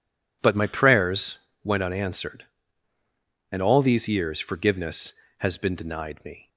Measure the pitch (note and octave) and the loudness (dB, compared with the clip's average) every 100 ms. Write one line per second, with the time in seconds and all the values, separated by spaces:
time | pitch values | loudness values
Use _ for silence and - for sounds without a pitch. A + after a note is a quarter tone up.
0 | _ _ _ _ A#2 G#2 G#2 - C3+ A#2+ | _ _ _ _ 2 2 -2 4 6 6
1 | F2+ G2 - - _ _ G2+ G2+ F#2 F#2 | 4 -2 -4 -8 _ _ -4 -2 -2 -4
2 | G2 F2 - - - _ _ _ _ _ | -4 -4 -6 -12 -20 _ _ _ _ _
3 | _ _ _ _ _ F#2+ F#2+ C3+ C3+ A#2 | _ _ _ _ _ -2 4 4 4 2
4 | A2 G2+ E2 D2+ - F2 G#2 F#2 E2 - | 0 -2 -2 -4 -6 0 0 0 -4 -4
5 | - _ _ _ G2 - G2 F#2 E2 D#2+ | -6 _ _ _ -4 -2 -4 -4 -6 -8
6 | D#2+ D2 D2+ - _ | -8 -12 -16 -18 _